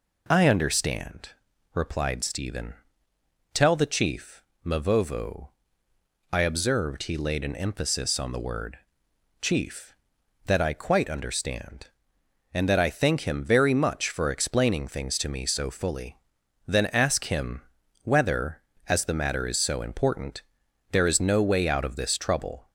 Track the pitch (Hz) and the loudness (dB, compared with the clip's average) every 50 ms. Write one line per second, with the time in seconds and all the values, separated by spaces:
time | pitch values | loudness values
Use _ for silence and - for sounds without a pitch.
0 | _ _ _ _ _ - 160 180 180 151 107 90 78 71 - - - - 62 52 | _ _ _ _ _ 2 4 6 8 6 6 6 4 2 0 0 0 0 -2 -2
1 | - - - - - - - _ _ _ _ _ _ _ _ 87 80 - - 78 | -6 -10 -12 -16 -20 -20 -20 _ _ _ _ _ _ _ _ -2 -2 -2 -2 0
2 | 73 67 64 64 62 - - - 67 62 - 62 58 57 60 - _ _ _ _ | 0 0 0 -2 -4 -6 -4 -6 -6 -6 -6 -6 -8 -8 -12 -16 _ _ _ _
3 | _ _ _ _ _ _ _ _ _ _ _ - 143 156 170 151 151 - - - | _ _ _ _ _ _ _ _ _ _ _ 4 4 4 6 4 2 0 2 0
4 | 110 82 64 57 - - - - _ _ _ _ _ 85 82 78 73 95 110 113 | 0 0 0 -4 -12 -18 -20 -20 _ _ _ _ _ -2 -2 0 2 2 2 2
5 | 95 73 67 58 57 55 - - 69 - _ _ _ _ _ _ _ _ _ _ | 2 0 -4 -6 -6 -8 -10 -12 -16 -18 _ _ _ _ _ _ _ _ _ _
6 | _ _ _ _ _ _ - 90 87 85 80 82 87 120 135 120 85 73 67 - | _ _ _ _ _ _ 0 2 2 2 2 0 0 2 2 2 0 -2 -4 -6
7 | - - 82 76 76 76 76 73 67 71 69 - 95 104 101 - 78 - - 73 | -6 -6 -4 -2 -2 -2 -2 -2 -2 -4 -4 -4 -4 -4 -4 -4 -4 -2 -2 -2
8 | 65 - - - 65 64 62 60 60 62 60 57 57 55 - - _ _ _ _ | -2 -2 -2 -2 -4 -6 -6 -6 -6 -6 -6 -6 -8 -10 -12 -16 _ _ _ _
9 | _ _ _ _ _ _ _ _ - - 180 135 - - - - - - _ _ | _ _ _ _ _ _ _ _ -2 0 0 0 -2 -4 -10 -16 -18 -20 _ _
10 | _ _ _ _ _ _ _ _ _ - 98 87 85 78 76 - - - 175 196 | _ _ _ _ _ _ _ _ _ 0 2 2 2 0 -2 -4 0 0 2 2
11 | - - 78 71 64 62 - - - 71 64 57 - - - - - - _ _ | 2 -2 -4 -6 -6 -6 -6 -4 -4 -4 -8 -8 -10 -14 -16 -20 -20 -20 _ _
12 | _ _ _ _ _ _ _ _ _ _ - 90 95 95 98 92 87 82 - - | _ _ _ _ _ _ _ _ _ _ -2 0 2 4 4 4 2 0 0 2
13 | - 147 160 151 - - 73 71 69 71 113 123 139 143 127 135 156 123 - - | 2 2 2 0 -2 -2 -4 -4 2 4 4 6 6 4 4 2 2 0 0 -4
14 | - - - - 82 71 67 - - - - 123 127 120 95 76 69 65 - 71 | -6 -6 -2 -2 -2 -2 0 -2 -4 0 0 2 2 2 0 -2 -4 -6 -6 -6
15 | 67 65 - - - 78 69 65 64 - - - 71 67 - - - 92 73 65 | -6 -4 -4 -4 -4 -4 -4 -4 -4 -4 -2 -2 -4 -6 -4 -4 -4 -4 -4 -4
16 | 62 62 - _ _ _ _ _ _ _ _ _ _ - 90 104 107 - - 117 | -8 -12 -14 _ _ _ _ _ _ _ _ _ _ 2 2 2 2 2 2 0
17 | 127 143 - - - - 95 76 65 60 60 65 - _ _ _ _ _ _ _ | 2 2 0 -4 -2 -2 -2 -2 -2 -4 -8 -10 -14 _ _ _ _ _ _ _
18 | _ 110 127 151 131 92 69 60 64 76 - _ _ _ _ _ _ - 90 82 | _ 2 2 2 4 2 0 -2 -2 -6 -8 _ _ _ _ _ _ 0 0 0
19 | - - 82 78 73 69 65 65 64 62 60 - - - 73 64 58 57 58 - | 0 0 -2 0 0 0 -2 -2 -4 -2 -2 -2 -2 -2 -2 -4 -4 -6 -2 0
20 | - 135 - - 67 69 - - _ _ _ _ _ _ _ _ _ _ - 95 | 0 0 0 -2 -8 -10 -10 -12 _ _ _ _ _ _ _ _ _ _ 2 4
21 | 90 87 80 - 90 95 101 107 107 98 98 92 90 80 73 67 65 67 67 71 | 4 4 4 4 4 4 4 4 4 4 2 2 4 2 2 0 0 -2 -4 -4
22 | 62 - - - - - 90 73 - 50 50 - - _ | -4 -4 -4 -4 0 0 0 0 -2 -6 -10 -10 -14 _